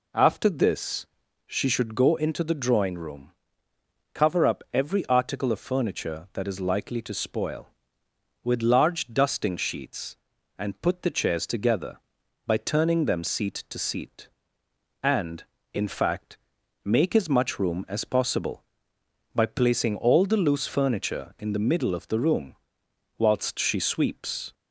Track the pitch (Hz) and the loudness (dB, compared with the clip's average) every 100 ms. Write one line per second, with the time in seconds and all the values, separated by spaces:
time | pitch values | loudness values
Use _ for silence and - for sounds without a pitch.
0 | _ 110 139 - 214 151 92 78 - - | _ 4 4 4 0 2 2 2 -6 -10
1 | - _ _ _ _ - 135 - 113 110 | -12 _ _ _ _ -2 -2 0 -2 4
2 | 131 170 156 156 156 156 127 113 98 87 | 4 4 0 -2 -2 -2 2 2 2 -2
3 | 80 71 71 _ _ _ _ _ _ _ | -8 -10 -16 _ _ _ _ _ _ _
4 | _ - 156 170 135 107 - 123 147 196 | _ 2 2 6 2 2 -2 -2 0 -2
5 | - 127 127 131 127 107 - 131 113 87 | 2 2 2 -2 -2 -2 -2 -2 -2 -4
6 | 82 80 85 - 95 95 92 98 - 120 | -6 -8 -8 -6 -6 -2 0 0 -2 -8
7 | - 101 - 117 90 62 - _ _ _ | -6 -8 -6 -4 -4 -6 -14 _ _ _
8 | _ _ _ _ 120 123 117 123 156 170 | _ _ _ _ -2 2 4 4 4 0
9 | - 117 139 - 98 87 - 76 65 - | -4 0 0 0 -4 -2 -6 -6 -10 -12
10 | - - _ _ _ - 101 - 175 180 | -14 -16 _ _ _ -8 -8 -2 -2 0
11 | 175 - 98 85 - 113 117 104 71 - | -4 -2 0 0 -2 -2 0 0 -4 -12
12 | _ _ _ _ - 110 - 151 165 170 | _ _ _ _ -2 0 2 0 2 2
13 | 135 87 82 - 101 - - - - 98 | 2 0 -2 -4 -4 -4 -12 -8 -6 -6
14 | 67 - - _ _ _ _ _ _ _ | -10 -16 -20 _ _ _ _ _ _ _
15 | 135 131 85 85 - _ _ 104 104 - | -2 0 -2 -8 -14 _ _ -4 -4 0
16 | 92 85 _ - _ _ _ _ 101 120 | -2 -2 _ -20 _ _ _ _ 0 2
17 | 180 226 160 127 127 - 92 85 95 101 | 4 2 2 0 0 -2 -2 -2 -6 -8
18 | - 127 127 110 80 60 _ _ _ _ | -2 -2 0 -2 -4 -8 _ _ _ _
19 | _ _ _ - 113 - 123 120 117 104 | _ _ _ 0 0 2 2 2 -2 0
20 | 120 147 190 214 160 143 - - 135 107 | 4 4 4 2 2 0 -2 0 0 0
21 | - 73 67 - 107 104 110 160 120 87 | -4 -6 -8 -8 -4 0 0 0 0 -2
22 | - 110 147 120 67 - _ _ _ _ | -2 0 2 0 -4 -18 _ _ _ _
23 | _ _ 110 107 - - - 98 - - | _ _ 2 2 -2 -4 -4 -2 -4 -2
24 | 135 - - - - _ _ | -2 -2 -10 -10 -12 _ _